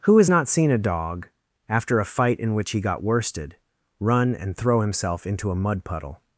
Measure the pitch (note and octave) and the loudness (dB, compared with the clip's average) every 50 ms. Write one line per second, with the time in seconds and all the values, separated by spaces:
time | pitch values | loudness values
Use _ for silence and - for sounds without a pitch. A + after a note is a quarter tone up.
0 | - G3+ G#3+ A3 G3 E3 F3+ E3+ C#3+ - - E3+ D#3+ D3 C3 A2 G#2 G#2 F2 E2 | 6 6 6 8 8 6 4 4 2 0 0 2 4 4 2 2 2 0 -2 -2
1 | E2 E2 F2 F2+ - - _ _ _ _ _ _ _ - A2 A#2 - - B2 A2 | -4 -6 -8 -10 -12 -16 _ _ _ _ _ _ _ -2 -2 -2 0 2 0 0
2 | G2+ - - - B2 B2 A#2 - A2+ A2+ G#2+ G#2+ G2+ - - G#2+ G2 G2+ F2 A#1 | 0 -2 -2 0 0 0 0 -2 -2 -2 -2 -2 -4 -2 -4 -2 -2 -2 -4 -2
3 | F2 G#2+ A2+ A#2+ A2 - - - D2 D2 - _ _ _ _ _ _ _ _ _ | -2 -2 -2 -2 -2 -4 -8 -10 -12 -12 -14 _ _ _ _ _ _ _ _ _
4 | G2+ A2 A#2+ B2 B2 B2 A#2 - F#2 G2 F2+ - A2+ B2 A#2+ A#2 G#2+ G#2 G2 - | -2 0 2 2 2 0 -2 -2 -6 -8 -8 -2 0 0 2 2 0 0 -4 -4
5 | - F2+ F2 E2+ - G2 G2+ F#2+ - G2+ F2+ F#2 F#2+ G#2 G#2 F#2+ - - - D2+ | -4 -4 -6 -6 -4 -6 -6 -4 -2 -4 -2 -2 -2 -2 -2 -4 -6 -8 -8 -8
6 | C#2+ C#2+ - _ _ _ _ | -8 -12 -14 _ _ _ _